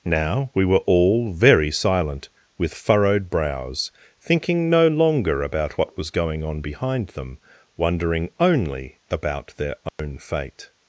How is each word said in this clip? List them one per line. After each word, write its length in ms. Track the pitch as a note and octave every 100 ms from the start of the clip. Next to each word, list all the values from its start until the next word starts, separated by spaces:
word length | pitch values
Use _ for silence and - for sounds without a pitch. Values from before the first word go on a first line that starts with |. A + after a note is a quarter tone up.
Now 480 | F2 D#2+ D#2 A2 C3+
we 120 | G2 F#2+
were 160 | F#2+ -
all 460 | F2+ F2+ A#2 A#2
very 380 | E2+ A#2+ G2 D#2
silent, 580 | C#2+ G2+ F#2 D#2 C#2+ - _ _ -
with 160 | E2
furrowed 560 | - - G#2+ G2+ G2+ F2+
brows, 640 | E2+ D2+ C2+ C2 C2 - _ - _
thinking 500 | - E3+ - E3+ E3
no 180 | E3 E3
longer 540 | D#3 D#3+ D3+ F2 C#2
about 380 | C#2+ D#2 D2+ -
what 200 | D#2 -
was 140 | D#2+
going 320 | F2+ E2 D#2
on 180 | D#2 D#2
behind 500 | D2 D2+ C3 C3 F#2
them, 300 | - C2 C2 _ - _ -
wondering 540 | E2 F2 E2+ E2 E2 -
only 600 | F3+ D#3 D#2+ C2+ C2 _ _
about 440 | E2 D#2 C#2+ - -
their 200 | D2 -
own 340 | D#2+ - D2+ C#2
fate. 520 | - D#2 C2+ - - _